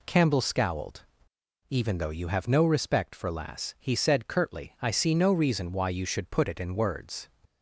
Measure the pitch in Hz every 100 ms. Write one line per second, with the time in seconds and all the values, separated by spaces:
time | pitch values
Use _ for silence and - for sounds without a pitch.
0 | - 180 165 139 - - 101 78 50 -
1 | - _ _ _ _ _ _ 131 110 90
2 | 78 80 87 95 117 139 165 156 - 127
3 | 92 - 92 82 76 - - - - 120
4 | - 139 - - 175 - 71 _ 120 -
5 | 165 160 190 185 147 104 87 92 92 92
6 | 92 - 90 - 147 87 90 92 107 78
7 | - - - _ _ _